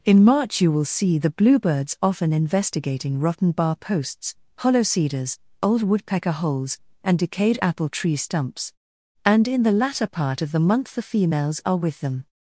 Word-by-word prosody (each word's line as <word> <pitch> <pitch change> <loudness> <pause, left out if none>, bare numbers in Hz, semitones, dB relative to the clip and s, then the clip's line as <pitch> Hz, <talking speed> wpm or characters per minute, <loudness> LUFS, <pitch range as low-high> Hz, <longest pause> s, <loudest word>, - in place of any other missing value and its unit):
In 200 -1 +8
March 255 -4 +4
you 170 -3 +5
will 150 0 0
see 170 +3 +1
the 165 - +1
bluebirds 170 - +2
often 180 -4 +1
investigating 150 -5 -1
rotten 170 +3 +1
bar 160 -1 0
posts, 160 -6 -5 0.2
hollow 255 -1 +3
cedars, 145 - -1 0.2
old 220 +3 +2
woodpecker 195 -3 -1
holes, 145 -5 -3 0.2
and 185 -3 +2
decayed 205 +7 0
apple 165 -3 -1
tree 160 +2 -2
stumps. 140 -1 -4 0.5
And 220 +3 +5
in 255 -2 +1
the 220 -2 +3
latter 255 +1 0
part 140 -7 -4
of 160 -1 -4
the 160 - +1
month 215 +10 +1
the 240 - -4
females 160 -8 -1
are 185 - +1
with 170 -4 -3
them. 135 -2 -6
170 Hz, 170 wpm, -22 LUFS, 150-205 Hz, 0.5 s, In